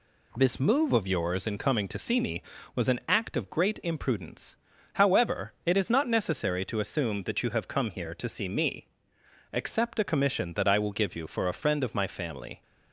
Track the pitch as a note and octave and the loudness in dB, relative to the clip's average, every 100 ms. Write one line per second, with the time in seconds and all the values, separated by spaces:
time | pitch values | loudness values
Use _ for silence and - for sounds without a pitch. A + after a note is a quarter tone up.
0 | _ _ _ A#2 C3 - C#3+ C#4 D#4 B2 | _ _ _ 2 2 4 2 4 4 2
1 | F#2+ F#2 E2+ F#2+ G#2+ G2+ C#3 A#2 G2+ G2+ | 2 0 2 0 -2 0 0 2 0 -6
2 | - A#3+ A2+ E2 - - - - A#2 B2 | 0 0 0 -4 -10 -18 -8 0 0 0
3 | - G3 A3+ - G2 - F#3+ G#3 F3 D#3+ | 0 0 0 -6 -4 -2 0 -2 -6 -4
4 | - G#2 E2+ - - - _ _ _ - | -2 -2 -4 -12 -14 -16 _ _ _ 2
5 | G3 F#3+ G#3 D#2 G#2 _ - F#3 F#3 A#3+ | 4 6 2 -2 -4 _ 2 2 4 2
6 | B3+ A3+ - - G2 F2+ F#2+ A2 G#2 - | 2 0 2 0 0 0 0 -2 0 0
7 | B2 G2+ G2 G2+ B2 A2+ - D3 A2+ F#2+ | 0 0 -2 -2 0 -2 0 -2 -2 -4
8 | E2 E2+ A#2+ - F#2+ G#2+ D#3+ - _ _ | -8 -6 -6 -4 -4 -2 -2 -6 _ _
9 | _ _ _ - _ B2+ - - A#3 - | _ _ _ -20 _ -4 -2 0 0 0
10 | G3+ D3 C#3 - F2 E2+ G2 G#2 G#2 G2+ | 0 2 2 0 -4 0 2 2 2 0
11 | G2+ - D#2+ - F#2 - D3 D3+ B2+ G#2+ | 0 0 -6 -2 -2 0 0 0 0 -2
12 | G2 - E2+ C#2 A#1 - _ _ _ | -2 -4 -8 -8 -12 -14 _ _ _